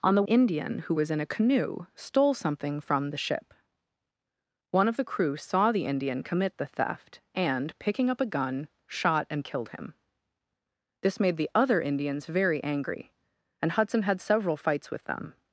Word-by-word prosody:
On 190 +1 +6
the 200 - +6
Indian 215 -8 +3
who 165 - -2
was 155 0 0
in 155 -1 0
a 150 - -3
canoe 235 -5 +1
stole 280 +1 +3
something 145 - -3
from 145 -1 0
the 145 - -7
ship. - - -3 1.2
One 195 +4 +5
of 230 - -2
the 270 - 0
crew 150 -10 -1
saw 195 +7 +3
the 200 -8 0
Indian 135 -1 -2
commit 185 +2 -1
the - - -3
theft, - - -5
and, 150 -5 -1
picking 250 +5 0
up 255 +1 -2
a 255 -5 0
gun, 135 0 -2 0.2
shot 160 -4 +1
and 145 -2 -4
killed 115 - -5
him. - - -12 1.1
This 195 +3 +1
made 180 -5 +3
the 155 -1 -1
other 235 -5 +5
Indians 145 0 -2
very 165 -3 +1
angry, 145 -1 -4 0.5
and 165 - +1
Hudson 220 +1 +2
had 195 -1 +1
several 200 -6 +1
fights 145 -1 -1
with - - -8
them. - - -7
165 Hz, 180 wpm, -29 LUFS, 145-210 Hz, 1.2 s, On